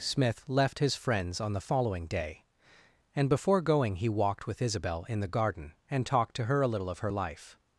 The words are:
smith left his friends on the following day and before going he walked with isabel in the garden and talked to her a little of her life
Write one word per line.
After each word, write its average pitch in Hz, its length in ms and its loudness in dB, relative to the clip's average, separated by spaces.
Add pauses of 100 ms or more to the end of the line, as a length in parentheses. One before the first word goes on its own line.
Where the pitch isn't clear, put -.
smith - 480 0
left 135 300 2
his 143 160 2
friends 110 440 -2
on 107 140 -2
the 98 80 -2
following 107 460 0
day 78 360 -4 (720)
and 139 140 2
before 185 320 4
going 143 360 2
he 113 120 0
walked 101 380 0
with - 120 -8
isabel 90 480 -2
in 110 120 -4
the 101 80 -2
garden 98 460 -2 (180)
and 131 160 0
talked 120 300 0
to 120 80 -2
her 139 180 2
a 131 40 2
little 98 220 -2
of 87 100 -6
her 104 120 -2
life 92 480 -6 (200)